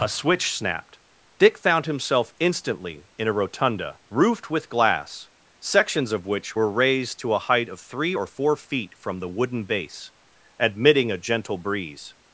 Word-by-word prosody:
A - - 0
switch - - +1
snapped. - - -4 0.4
Dick 410 +1 +7
found 165 -5 +3
himself 130 -6 0
instantly 90 - -2
in 110 - -2
a - - +3
rotunda, 100 -3 -2
roofed 200 - +2
with 155 0 -2
glass, 115 -1 +1 0.3
sections 125 - +2
of 105 -4 -3
which 100 +2 -4
were 110 -1 +1
raised 130 +2 +2
to 115 -4 -2
a 105 - +3
height 120 -2 +2
of - - -13
three 155 +8 -3
or - - -3
four 150 +2 0
feet 120 -10 -6
from 95 -1 -7
the 90 - -7
wooden 120 +4 -3
base, 95 - -5 0.5
admitting 115 +3 +5
a - - -3
gentle 105 +2 -3
breeze. 90 -6 -7
115 Hz, 165 wpm, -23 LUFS, 100-140 Hz, 0.5 s, Dick